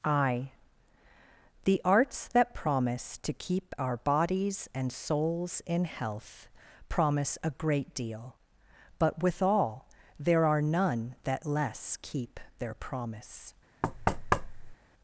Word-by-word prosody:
I. 135 -3 +2 1.2
The 190 -1 +5
arts 215 +9 +5
that 245 0 +5
promise 125 -5 -1
to 150 - -2
keep 185 +3 -4
our 130 -3 -1
bodies 170 - +1
and 130 -1 -2
souls 165 +6 -1
in 175 +1 +1
health 110 -9 -7 0.4
promise 145 -3 +2
a 160 - 0
great 145 -1 -1
deal; 115 0 -7 0.6
but, 160 +1 +2
withal, 185 - +2 0.3
there 165 +2 +5
are 150 -1 +4
none 150 -7 +1
that 135 +3 -2
less 145 -5 -1
keep 130 -5 -6 0.2
their - - -5
promise. 115 -4 -9
150 Hz, 110 wpm, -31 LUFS, 130-175 Hz, 1.2 s, The